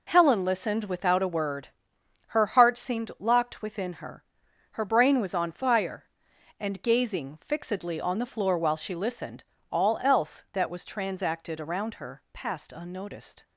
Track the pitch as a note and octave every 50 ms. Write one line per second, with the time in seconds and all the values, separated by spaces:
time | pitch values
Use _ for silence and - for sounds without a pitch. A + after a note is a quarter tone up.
0 | _ - - F4+ E4+ D4+ A#3+ G3 F#3 F3+ F#3 - - A3+ G#3 A3 G#3+ F#3 F#3 F3+
1 | - F3+ F3+ - F#3+ F#3 E3 D#3+ D#3 D3 C#3+ C#3 C3+ - _ _ _ _ _ _
2 | _ _ _ _ _ _ - A3+ G#3+ G3+ - C4 A#3+ A#3 A#3+ - - - A#3+ A3+
3 | A3+ G#3 - _ F#3 A3 A#3+ B3 B3 B3 - - - G#3+ - - F#3 F3+ E3+ -
4 | D3+ C3+ C3 - _ _ _ _ _ _ _ _ _ _ _ - G#3+ F#3 A3+ A#3
5 | B3 C#4 C#4 C4 G#3 F3 - F3 E3+ E3 - - C4+ B3+ A#3+ A3+ F#3+ D3 G#2+ -
6 | _ _ _ _ _ _ _ _ _ _ _ _ G#3+ G3+ G3 F#3 - A#3+ A3+ B3
7 | B3+ G#3+ G#3 E3+ C3+ C3+ D3+ - _ - G3 G#3 - - A3 F#3 - F3 E3 D#3+
8 | - F3 F#3 G#3 A#3+ - - A3+ G3 F#3+ F3+ E3 E3+ D#3 D#3 D#3+ - - F3+ E3
9 | F#3+ A#3+ B3 - D#3 A#2 A2 - _ _ _ _ _ _ - E3 F#3 G#3 A3+ -
10 | - C#4 C4+ G3+ D3+ - - - _ _ - G3 F3+ E3+ E3+ F3+ - - - G#3+
11 | F#3+ F#3+ F#3+ F3+ F#3+ D#3+ E3 - - - D#3+ D#3 D#3 D3+ E3+ F#3+ G#3+ A3+ - -
12 | D3+ B2 C3+ - _ _ - - - A#3+ F3+ D3 - - - D#3+ F3 F3 F3+ F#3
13 | G3 G#3 - A2 - - - - _ _ _